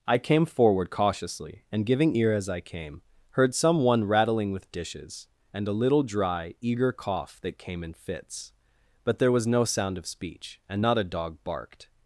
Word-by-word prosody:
I 120 - +5
came 155 +6 +4
forward 110 - +3
cautiously, 100 -2 -3
and 105 0 -1
giving 140 +3 +3
ear 110 -1 +4
as 100 -1 -2
I 90 -2 -4
came, 80 -2 -12 0.3
heard 130 -1 +4
some 165 0 +4
one 120 -4 +4
rattling 110 -1 +2
with 95 +1 -10
dishes, 85 -2 -10 0.2
and 100 +1 -5
a - - -1
little 130 +8 +4
dry, 90 -8 -3
eager 120 +2 +1
cough - - -6
that - - -7
came 85 -2 -9
in 80 0 -11
fits; - - -10 0.5
but 115 -2 0
there 125 -2 +4
was 120 -2 +2
no 120 0 +4
sound 95 -4 -1
of 85 - -13
speech, 85 - -10
and 100 +3 -2
not 115 +1 +4
a 110 - +2
dog 85 -3 -7
barked. - - -10
105 Hz, 190 wpm, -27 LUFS, 95-120 Hz, 0.5 s, I